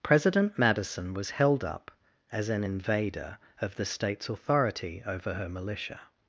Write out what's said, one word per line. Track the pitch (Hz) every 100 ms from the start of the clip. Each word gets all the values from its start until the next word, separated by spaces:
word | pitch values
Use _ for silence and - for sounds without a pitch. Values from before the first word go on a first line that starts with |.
President | - 151 190 196 208 -
Madison | 120 107 95 - 90
was | 95 101
held | - 143 139
up | 85 85 - _ _ _ _
as | 107 107
an | 104
invader | 101 95 92 107 107 80 73 98 _ _
of | 101 -
the | 101
State's | - 101 104 -
authority | 107 - 147 120 - 90 87 104
over | 95 98
her | 92 92
militia. | 92 95 104 - - - _